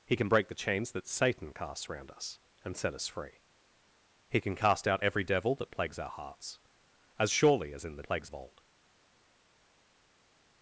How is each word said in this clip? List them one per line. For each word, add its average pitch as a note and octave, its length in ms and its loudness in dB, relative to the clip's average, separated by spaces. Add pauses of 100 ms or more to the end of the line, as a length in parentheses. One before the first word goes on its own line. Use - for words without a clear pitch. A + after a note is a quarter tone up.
He B2 100 4
can G#2+ 140 0
break G#2+ 180 4
the - 80 -10
chains G#2 360 -2
that - 160 -8
Satan B2 460 0
casts - 360 -8
round C#2+ 220 -10
us, - 280 -12 (240)
and F#2 120 -6
set F2 180 -2
us - 140 -8
free. - 340 -10 (880)
He A2+ 120 2
can G2 140 -4
cast G#2 320 4
out F#2+ 140 2
every G2+ 220 2
devil F#2+ 340 2
that - 140 -8
plagues - 280 -4
our C#2+ 100 -6
hearts, - 500 -12 (600)
as G#2+ 120 4
surely G#2+ 420 4
as C#2+ 120 -10
in D#2 120 -8
the D2 60 -12
plagues E2 280 -4
of - 100 -14
old. C2 260 -14 (2000)